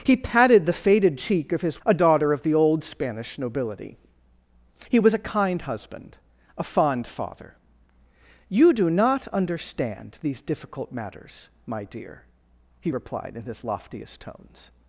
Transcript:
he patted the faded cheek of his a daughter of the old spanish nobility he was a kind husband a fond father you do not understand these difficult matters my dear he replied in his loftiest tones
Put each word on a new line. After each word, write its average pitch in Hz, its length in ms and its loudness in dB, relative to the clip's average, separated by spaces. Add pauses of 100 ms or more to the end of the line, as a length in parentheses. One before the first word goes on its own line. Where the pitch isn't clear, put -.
he 262 140 6
patted 240 480 4
the 170 80 0
faded 190 440 4
cheek 170 340 -2
of 165 100 -2
his 165 240 -4
a 208 80 4
daughter 151 380 4
of 143 100 -2
the 156 120 0
old 156 300 4
spanish 117 540 -8
nobility 120 600 -6 (920)
he 240 100 4
was 208 140 6
a 220 40 -2
kind 190 440 -2
husband - 560 -10 (400)
a 170 60 -6
fond 135 440 0
father - 480 -12 (920)
you 277 260 6
do 190 160 2
not 240 380 0
understand 143 920 -6
these 139 200 -6
difficult - 500 -8
matters - 580 -14 (160)
my 110 180 -8
dear 101 400 -16 (560)
he 170 120 -4
replied 113 460 -8
in 113 80 -12
his 113 200 -12
loftiest 107 580 -8
tones - 500 -20 (160)